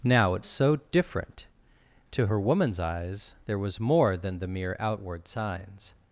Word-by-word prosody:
Now 125 -8 +6
it 90 - -2
so 140 +2 +4
different, 180 +1 -1 0.6
to - - +1
her 105 +1 +1
woman's 125 - +2
eyes, 85 +4 -4
there 105 -2 -2
was 100 0 -3
more 115 - +4
than 90 0 -6
the 95 +1 -6
mere 95 0 -4
outward 100 -6 -4
signs. 100 -1 -6
100 Hz, 155 wpm, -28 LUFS, 90-115 Hz, 0.6 s, Now